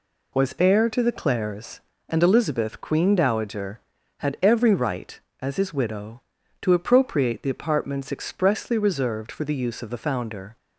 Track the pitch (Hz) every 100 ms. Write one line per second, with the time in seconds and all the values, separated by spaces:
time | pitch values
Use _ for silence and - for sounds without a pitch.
0 | _ _ _ 131 135 - 185 202 226 247
1 | 233 233 151 120 107 104 117 - _ _
2 | - 160 175 226 185 131 110 - - 156
3 | 180 202 135 113 107 104 98 110 _ _
4 | _ _ 143 - 196 226 233 175 117 90
5 | - - _ _ 135 135 196 143 113 107
6 | 104 117 _ _ _ _ - 175 - 247
7 | 262 151 127 117 139 131 160 151 - 139
8 | 135 - - - 190 214 - 226 202 143
9 | 123 110 110 - 147 143 120 - 107 117
10 | 147 131 117 104 98 117 _